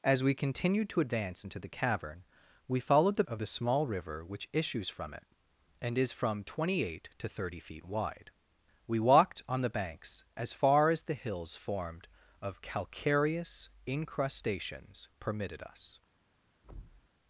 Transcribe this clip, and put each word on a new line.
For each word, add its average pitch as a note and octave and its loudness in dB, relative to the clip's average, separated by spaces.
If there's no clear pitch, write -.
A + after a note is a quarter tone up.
As C3+ 4
we C3 4
continued F3+ 0
to - 2
advance A2+ -2
into G2 -8
the F2+ -10
cavern, F2+ -2
we B2+ 0
followed E3 6
the G#3+ 4
of A2+ -4
the G#2+ -2
small B2+ 2
river E2+ -4
which G2 -10
issues D3 -2
from - -8
it, - -14
and A#2+ -2
is C3 2
from G#2 -2
twenty E3+ -2
eight E2+ -6
to A2 -6
thirty F2 -6
feet D#2+ -14
wide. F#2+ -4
We A2+ 2
walked C3+ 6
on B2+ 0
the B2 0
banks, - -2
as A#2 -4
far D3 6
as E3 0
the D#3 -4
hills F2+ -6
formed E2+ -6
of G2 -8
calcareous D3 0
incrustations C3 -2
permitted G2+ -4
us. - -14